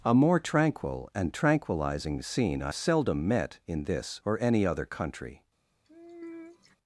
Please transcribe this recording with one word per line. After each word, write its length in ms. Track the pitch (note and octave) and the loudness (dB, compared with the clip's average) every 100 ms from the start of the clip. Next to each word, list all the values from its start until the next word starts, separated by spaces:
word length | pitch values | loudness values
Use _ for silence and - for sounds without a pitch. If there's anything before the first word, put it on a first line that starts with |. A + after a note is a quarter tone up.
A 120 | A#2 | 6
more 240 | B2 D3+ F3 | 6 6 4
tranquil 720 | - D3+ D#3 - C#2+ C2 - | 2 4 2 0 -6 -6 -6
and 180 | G2+ E2+ | -4 -4
tranquilizing 920 | - D3+ D3+ - E2+ C#2+ D2 D#2 C#2+ | 0 2 2 0 -2 0 -2 -4 -6
scene 400 | - - G#2+ C#2 | -4 -2 0 0
I 100 | C#2 | -4
seldom 520 | - - E3 A2+ D2 | -4 0 0 0 -2
met 340 | E2+ A#2 C#2+ - - | 0 0 -2 -10 -8
in 180 | D#2+ | -6
this 360 | D2 D#2 - - | -2 -4 -6 -8
or 160 | G#2 A2 | -4 -2
any 240 | A#2+ A2+ | 2 2
other 220 | F#2+ D#2 C#2 | 2 0 -6
country. 580 | - D#2+ - B1+ - _ _ _ _ _ D#4+ E4+ E4+ E4+ E4 E4 E4+ _ _ | -6 -6 -8 -14 -16 _ _ _ _ _ -20 -20 -16 -16 -16 -18 _ _ _